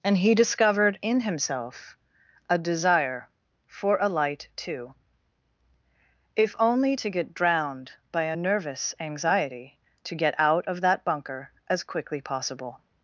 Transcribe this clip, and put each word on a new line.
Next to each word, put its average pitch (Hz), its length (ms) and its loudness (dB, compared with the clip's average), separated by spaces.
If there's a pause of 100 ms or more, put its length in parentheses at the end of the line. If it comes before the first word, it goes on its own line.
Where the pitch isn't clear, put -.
And 202 140 4
he 202 180 4
discovered 208 640 4
in 247 200 0
himself 143 760 -6 (520)
a 180 80 4
desire 165 720 0 (380)
for 202 320 0
a 202 100 2
light, 147 460 -2
too 127 380 -10 (1400)
if 214 240 2
only 254 360 4
to 226 140 -6
get 175 240 -4
drowned 151 580 0 (200)
by 165 120 -2
a 160 120 -2
nervous 170 680 -2
anxiety 151 800 -4 (240)
to - 120 -8
get 156 220 0
out 156 280 2
of 180 160 -6
that 180 220 2
bunker 139 480 -6 (180)
as 180 140 0
quickly 147 380 -6
possible. 131 580 -8 (240)